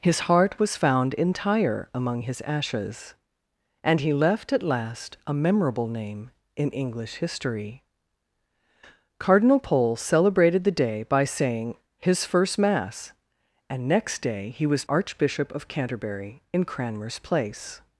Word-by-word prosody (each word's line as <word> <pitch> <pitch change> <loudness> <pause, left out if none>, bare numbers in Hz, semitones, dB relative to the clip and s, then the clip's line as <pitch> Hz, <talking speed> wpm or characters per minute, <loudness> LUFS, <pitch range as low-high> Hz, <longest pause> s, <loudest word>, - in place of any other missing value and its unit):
His 170 -2 +3
heart 175 +3 +4
was 210 -1 +1
found 130 -3 +2
entire 200 +7 0
among 120 -1 -3
his 125 0 -7
ashes, 145 -9 -5 0.7
and 160 +1 +4
he 150 +1 0
left 165 - +1
at 265 - +1
last 120 -7 -4
a 145 - -2
memorable 145 - +1
name 110 0 -9 0.3
in 145 -1 -1
English 120 -4 -6
history. 125 -8 -6 1.4
Cardinal 235 +9 +6
Pole 125 - +1
celebrated 175 - +4
the 200 - +3
day 110 - -1
by 135 +4 +3
saying 120 -5 -2 0.2
his 180 0 +2
first 185 +1 +2
mass, 205 -1 0 0.6
and 130 -1 -6
next 205 +8 0
day 105 -6 -4
he 150 +6 -3
was 145 -2 0
Archbishop 145 -2 -1
of 145 +1 -9
Canterbury 110 -3 -7
in 180 +1 +2
Cranmer's 115 -7 -7
place. 145 - -4
145 Hz, 135 wpm, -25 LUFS, 120-175 Hz, 1.4 s, Cardinal